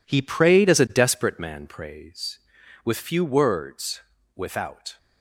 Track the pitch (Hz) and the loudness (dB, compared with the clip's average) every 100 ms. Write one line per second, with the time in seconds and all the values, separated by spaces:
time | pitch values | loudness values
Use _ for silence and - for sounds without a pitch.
0 | _ 143 135 - 165 185 202 165 127 - | _ -2 -2 2 6 6 4 4 4 4
1 | 127 - 110 - 82 73 73 - 78 76 | 2 2 -4 -4 -12 -12 -16 -16 -16 -16
2 | 78 - - - _ _ _ - - 113 | -20 -14 -14 -16 _ _ _ -10 -6 -6
3 | - 170 165 127 135 90 69 - - - | -6 -4 -2 0 0 -2 -8 -12 -12 -12
4 | _ _ _ - 87 110 82 71 - - | _ _ _ -10 -8 -8 -10 -12 -20 -20
5 | _ _ | _ _